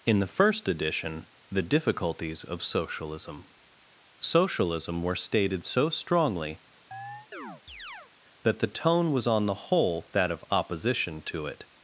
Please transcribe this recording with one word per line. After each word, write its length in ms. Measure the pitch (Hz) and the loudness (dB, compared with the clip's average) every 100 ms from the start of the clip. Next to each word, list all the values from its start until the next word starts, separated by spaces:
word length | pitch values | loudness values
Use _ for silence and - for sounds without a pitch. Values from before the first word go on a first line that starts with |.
In 140 | - 104 | 4 4
the 100 | 95 | 4
first 400 | - 208 - - | 4 4 4 -2
edition 600 | 80 80 - 82 80 - - - | 0 -2 -2 -6 -8 -12 -20 -4
the 100 | 98 | -4
difficulties 800 | 87 147 120 98 87 80 80 80 | 2 2 2 0 -2 -2 -6 -6
of 200 | - 87 | -8 -6
Socialism 840 | - 95 80 - 78 78 - 73 - - - - - - - - | -2 -2 -2 -6 -8 -8 -10 -14 -16 -20 -20 -20 -20 -20 -20 -6
Socialism 840 | - 165 185 - 90 82 82 85 | 2 4 4 2 2 0 -2 -2
were 120 | 87 | 0
stated 480 | 90 - 110 98 92 | 0 2 2 2 0
so 280 | - - 156 | 0 2 2
strongly, 680 | - - 175 147 90 78 78 - - - 784 807 855 855 - 1017 659 - - 1077 880 587 - - - | 0 0 2 2 0 -4 -8 -16 -20 -16 -12 -10 -12 -14 -14 -14 -14 -16 -14 -12 -14 -18 -20 -20 -2
that 180 | 113 107 | 0 2
the 60 | 107 | -2
tone 460 | - 165 170 170 | 0 2 2 2
was 140 | 135 113 | 2 2
on 180 | 110 | 2
the 240 | 104 101 - | 2 -2 0
whole 400 | 180 104 82 - | 2 4 0 -2
that 180 | 101 90 | 0 0
of 120 | 82 - | -2 0
opposition 680 | 98 - 85 107 - - 78 | 0 0 -2 0 0 -4 -6
to 240 | - 82 | -6 -6
it. 220 | 73 - - - | -6 -8 -18 -20